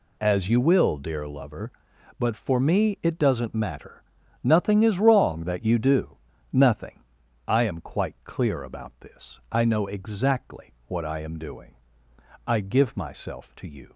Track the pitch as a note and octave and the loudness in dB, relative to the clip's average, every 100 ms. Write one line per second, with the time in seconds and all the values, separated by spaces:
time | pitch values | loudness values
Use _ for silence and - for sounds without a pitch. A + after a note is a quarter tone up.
0 | _ _ G#2+ G2+ F#2 A#2+ C#3 F#3 A2+ D2 | _ _ 2 2 2 2 4 4 4 0
1 | D2+ D#2 D2 D2 C#2+ D2+ G#2+ _ _ _ | -4 -6 -6 -10 -10 -10 -10 _ _ _
2 | - _ A#2+ A2 - B2+ C#3 F#3 A3 G3 | -20 _ -4 -4 -2 2 2 2 2 0
3 | E3+ E3 C#3+ A#2+ A#2 A2 G#2 D#2 - - | -4 2 2 2 -2 -2 -4 -6 -14 -20
4 | _ _ _ _ B2 E3 - G#3 A3 F3+ | _ _ _ _ 2 4 4 2 2 4
5 | A3+ G#3+ A2 D#2+ E2 F2+ A2 A2+ B2+ C3+ | 4 4 2 -2 -4 -2 0 2 4 2
6 | - - _ _ _ C3 C3+ A2 - _ | 0 -16 _ _ _ 2 4 2 -8 _
7 | _ _ _ _ - A2+ A2+ E2+ - - | _ _ _ _ -2 0 0 -4 -6 -4
8 | F2+ - - - A#2 D#2+ C2 - - _ | -4 -6 -12 -2 0 -2 -6 -12 -14 _
9 | - - - - _ A#2 A#2 A2 G2 G2 | -20 -20 -20 -20 _ 0 2 0 -2 -6
10 | F#2+ G2+ C3 C3 _ - - _ _ F2+ | -8 -2 -2 -2 _ -20 -20 _ _ -4
11 | D#2 D#2 D#2 D#2+ D#2 B1 B1 _ _ _ | -4 -6 -6 -8 -8 -12 -18 _ _ _
12 | _ _ _ - - A2+ G2 B2+ C3 - | _ _ _ -14 -4 -2 0 0 0 -2
13 | D2+ - - C2 - - F2 C#2 C2 | -8 -8 -10 -12 -14 -14 -14 -14 -18